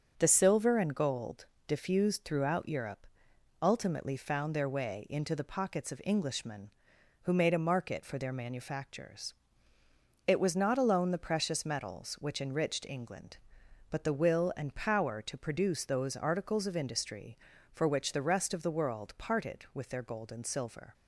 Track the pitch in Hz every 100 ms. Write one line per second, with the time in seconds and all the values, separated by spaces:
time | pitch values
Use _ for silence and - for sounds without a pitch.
0 | _ - 160 - 190 214 226 233 165 135
1 | 147 127 117 - - _ - 147 - 185
2 | 208 196 - 147 139 170 - 147 110 101
3 | - _ _ _ _ _ 170 233 190 147
4 | - 135 - 143 151 151 139 139 120 101
5 | - 147 151 151 - - 190 165 - 131
6 | - 208 143 - 113 104 104 _ _ _
7 | _ _ - 180 170 170 160 180 - 92
8 | - 139 131 131 120 127 - 139 131 -
9 | - 104 - - _ _ _ _ _ _
10 | _ _ - 185 185 170 196 254 247 185
11 | 180 175 - 160 - 160 156 143 101 92
12 | - - 143 - 139 139 156 - - 127
13 | 117 95 - - - - - - - 156
14 | 156 139 170 165 180 - 147 - - 214
15 | 147 107 - 139 - 147 196 156 - 131
16 | 135 127 147 175 - 214 196 170 131 117
17 | - 107 95 - - - - - 160 139
18 | - 147 139 185 - 180 170 156 143 107
19 | 104 - - 226 - - - 139 123 127
20 | 120 110 113 113 117 143 120 - 120 -